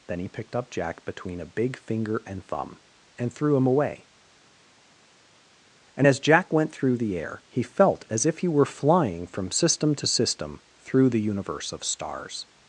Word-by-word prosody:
Then 90 - -6
he 90 - -7
picked 115 +2 -12
up 125 0 -4
Jack 85 -5 -6
between 90 -2 -10
a 85 - -10
big 115 - -3
finger 110 0 -4
and 95 0 -12
thumb - - -8 0.4
and 120 0 -4
threw 150 -1 +1
him 130 -1 +4
away; 140 +3 +1 1.9
and 140 +2 +6
as 140 -1 +6
Jack 160 +5 +5
went 155 0 +3
through 130 -3 0
the 105 -6 -2
air - - -8
he - - -2
felt - - +3
as 110 +6 +1
if 160 0 0
he 180 - 0
were 145 -4 +4
flying 135 - +2
from 95 0 -7
system 155 - +3
to - - -6
system 75 -1 +1 0.2
through 130 0 +4
the 115 -3 +1
universe 100 -3 -4
of - - -11
stars. - - -5
120 Hz, 180 wpm, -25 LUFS, 95-145 Hz, 1.9 s, and